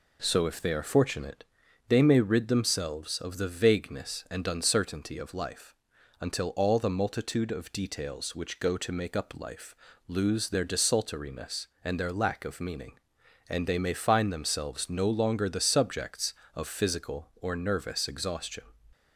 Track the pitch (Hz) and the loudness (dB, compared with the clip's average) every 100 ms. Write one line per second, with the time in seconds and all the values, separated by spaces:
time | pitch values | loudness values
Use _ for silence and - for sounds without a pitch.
0 | _ _ - 92 82 - 87 78 - 139 | _ _ 0 2 2 -2 -2 -2 2 4
1 | 131 - 69 - - _ _ _ _ 120 | 4 -2 -8 -12 -20 _ _ _ _ 6
2 | 147 135 101 117 110 123 110 - 85 78 | 8 8 6 2 4 2 2 0 -2 -6
3 | 78 - 92 92 95 87 113 104 - - | -6 -6 -6 -4 -6 6 6 6 0 -12
4 | - - - 92 92 85 - 110 92 78 | -8 -10 -6 -4 -2 0 2 2 0 -6
5 | - 78 - 92 76 - - _ _ _ | -10 -10 -8 -6 -6 -8 -20 _ _ _
6 | _ _ 90 - 90 - 98 113 107 92 | _ _ -6 -2 -4 2 4 4 2 0
7 | 101 - - 117 110 82 - - 95 - | 0 -2 -2 -2 -2 -4 -6 -6 -6 -4
8 | 71 67 - 82 87 - 90 92 - 90 | -6 -6 -8 -6 -8 -2 -2 0 -4 -4
9 | 87 104 - - - - - - - - | -2 -4 -6 -10 -10 -12 -16 -20 -20 -20
10 | - 87 101 110 - 95 87 87 - 113 | -4 2 2 2 0 0 0 0 2 2
11 | - 76 71 62 - - - _ 87 90 | 0 -8 -8 -10 -8 -10 -10 _ -4 -2
12 | 90 92 107 - 82 - 90 82 - - | -2 0 -2 -2 -10 -6 -8 -6 -12 -18
13 | _ _ _ _ _ 90 87 90 90 85 | _ _ _ _ _ -2 2 2 0 0
14 | - 110 104 82 73 - 73 71 - 90 | 4 4 4 -2 -4 -2 -4 -6 -4 0
15 | 101 110 110 110 101 90 - 143 117 - | 0 2 0 2 -2 0 2 4 2 -2
16 | 62 - - - - - 78 - - 85 | -8 -6 -8 -8 -12 -8 -8 0 0 0
17 | - 69 - _ 92 87 90 95 - - | -6 -8 -10 _ -4 -2 0 -2 -2 -4
18 | - 69 95 85 - - - - - _ | -4 -4 -4 -4 -8 -12 -16 -20 -20 _
19 | _ | _